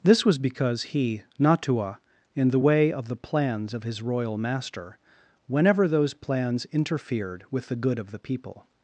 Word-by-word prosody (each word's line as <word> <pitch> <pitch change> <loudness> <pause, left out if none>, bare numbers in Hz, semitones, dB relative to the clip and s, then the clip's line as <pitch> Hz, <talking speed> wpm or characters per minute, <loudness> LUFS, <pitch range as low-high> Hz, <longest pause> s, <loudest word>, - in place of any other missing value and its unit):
This 215 +6 +7
was 195 -10 +5
because 130 -3 -1
he 120 -7 -2 0.2
natua 130 -10 +2 0.4
in 130 -2 +3
the 130 +1 +3
way 150 +3 +5
of 125 -6 -7
the 125 - -5
plans 120 -8 -2
of 115 -2 -6
his 115 -2 -6
royal 120 -2 -2
master 115 -7 -5 0.5
whenever 185 +7 +5
those 145 -3 +2
plans 125 -4 -2
interfered 120 - -3
with 130 -1 -4
the 125 - -4
good 125 0 -1
of 100 -1 -11
the 105 - -11
people. 130 -1 -8
130 Hz, 170 wpm, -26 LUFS, 115-145 Hz, 0.5 s, This